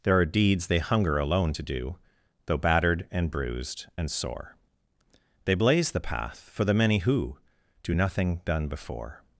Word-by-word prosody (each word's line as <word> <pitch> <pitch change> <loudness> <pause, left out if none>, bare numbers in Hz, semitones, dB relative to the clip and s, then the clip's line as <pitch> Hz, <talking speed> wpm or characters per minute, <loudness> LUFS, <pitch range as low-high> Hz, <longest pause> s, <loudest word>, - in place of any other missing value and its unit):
There 95 -1 +5
are 90 - +5
deeds 95 +1 +2
they 85 0 +3
hunger 85 -3 +1
alone 80 +3 +1
to - - -7
do; 65 -1 -6 0.5
Though - - 0
battered 85 +2 +3
and 85 -2 -1
bruised 60 -4 -6
and 80 -3 -4
sore, - - -5 0.9
They 95 - +3
blaze 145 - +4
the - - -2
path - - -8
for 105 - -1
the 105 0 +3
many, 110 -1 +4
who 125 +4 0 0.4
Do 85 - -3
nothing 90 -1 0
done 80 -3 -1
before. 70 - -10
85 Hz, 165 wpm, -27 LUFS, 80-100 Hz, 0.9 s, There